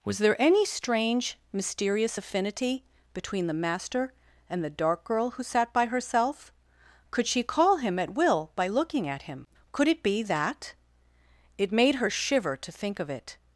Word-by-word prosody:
Was 100 - -3
there 215 +2 +4
any 370 +9 +7
strange, 235 - 0 0.2
mysterious 200 +3 -1
affinity 210 +7 -3 0.3
between 185 -1 -4
the 160 - -2
master 185 - -2 0.4
and 175 -1 -3
the 150 - -4
dark 165 +3 -1
girl 230 +2 -1
who 255 - -8
sat 235 -1 0
by 240 -1 +4
herself? 250 +2 -1 0.6
Could 240 -1 -1
she 245 +1 +3
call 330 +10 +4
him 205 - -2
at 175 -2 -2
will 295 - +2
by 185 -2 +1
looking 275 - -1
at 140 0 -6
him? 140 -4 -13 0.2
Could 285 +1 +2
it 325 0 +2
be 205 +2 +1
that? 155 -8 -3 0.8
It 200 0 0
made 245 +6 +6
her 220 -6 0
shiver 260 - +1
to 170 - -11
think 200 +3 -6
of 175 -5 -5
it. 135 -5 -10
220 Hz, 175 wpm, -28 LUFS, 180-255 Hz, 0.8 s, any